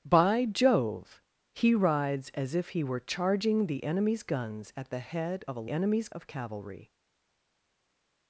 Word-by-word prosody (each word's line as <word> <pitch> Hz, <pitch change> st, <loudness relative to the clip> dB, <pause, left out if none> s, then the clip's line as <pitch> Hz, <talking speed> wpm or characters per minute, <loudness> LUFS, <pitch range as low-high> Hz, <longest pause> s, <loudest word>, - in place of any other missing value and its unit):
"By 180 Hz, +10 st, +5 dB
Jove! 250 Hz, +4 st, +2 dB, 0.3 s
he 235 Hz, 0 st, +4 dB
rides 145 Hz, -8 st, +1 dB
as 135 Hz, +2 st, -4 dB
if 175 Hz, 0 st, -1 dB
he 170 Hz, -4 st, -2 dB
were 130 Hz, -2 st, -3 dB
charging 200 Hz, -, +1 dB
the 145 Hz, -5 st, -4 dB
enemy's 205 Hz, +7 st, 0 dB
guns 110 Hz, -8 st, -5 dB
at 135 Hz, -1 st, -10 dB
the 125 Hz, -, -5 dB
head 165 Hz, +7 st, -5 dB
of 135 Hz, -2 st, -8 dB
a 115 Hz, 0 st, -8 dB
enemy's 205 Hz, -, 0 dB
of 170 Hz, -, -13 dB
cavalry." 105 Hz, -7 st, -10 dB
165 Hz, 145 wpm, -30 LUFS, 130-200 Hz, 0.3 s, By